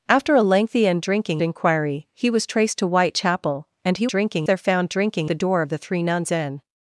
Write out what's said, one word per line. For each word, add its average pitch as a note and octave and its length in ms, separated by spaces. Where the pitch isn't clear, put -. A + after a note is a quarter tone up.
After C#4 280
a A#3+ 80
lengthy G#3 440
and F3 140
drinking F#3+ 420
inquiry, D#3 720
he A#3+ 160
was A3+ 160
traced A3 320
to F#3+ 100
Whitechapel, F3 800
and F3+ 140
he A#3 100
drinking G3 420
there F#3+ 120
found F3+ 320
drinking F#3+ 420
the E3 80
door F#3 260
of D3 80
the D#3 80
Three F3 260
Nuns E3+ 280
Inn. D3 300